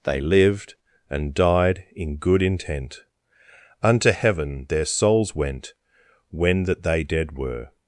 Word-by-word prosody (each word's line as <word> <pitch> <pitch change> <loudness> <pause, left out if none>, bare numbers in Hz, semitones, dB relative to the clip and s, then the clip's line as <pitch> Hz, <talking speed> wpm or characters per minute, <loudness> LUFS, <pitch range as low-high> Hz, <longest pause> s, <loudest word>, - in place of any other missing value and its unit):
"They 70 - -2
lived 95 +7 +3 0.3
and 70 0 -5
died 90 +3 +3
in 75 -7 -7
good 90 +4 +2
intent; 85 -8 -4 0.8
Unto 115 +1 +5
heaven 75 - -2
their 80 - -1
souls 110 -1 +2
went, 70 -3 -6 0.6
When 90 +3 +1
that 95 - -2
they 80 -2 0
dead 80 -1 -4
were. 65 -3 -8
85 Hz, 130 wpm, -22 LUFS, 75-95 Hz, 0.8 s, Unto